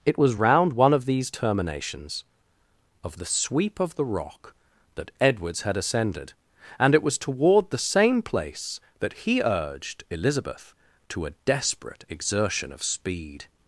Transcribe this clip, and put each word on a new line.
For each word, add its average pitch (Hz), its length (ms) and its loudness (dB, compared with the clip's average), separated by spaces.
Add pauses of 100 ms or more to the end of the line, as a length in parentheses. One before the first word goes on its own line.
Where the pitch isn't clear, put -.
It 156 120 2
was 135 180 4
round 131 420 4
one 131 180 6
of 127 140 2
these 131 240 -2
terminations 78 960 -4 (760)
of 85 160 -12
the 87 80 -10
sweep - 540 -2
of 175 160 -2
the 147 80 0
rock 90 500 -6 (400)
that 80 260 -10
Edwards 101 420 2
had 101 140 -2
ascended, 101 580 -2 (440)
and 135 160 4
it 156 80 6
was 147 160 -2
toward 170 520 2
the - 80 -4
same 226 440 2
place - 580 -6 (200)
that 101 120 -2
he 247 300 -2
urged 76 680 -2
Elizabeth 101 640 -4 (340)
to - 160 -6
a 73 60 -6 (160)
desperate - 640 -2
exertion 90 640 -4
of 67 100 -12
speed. 80 640 -6 (220)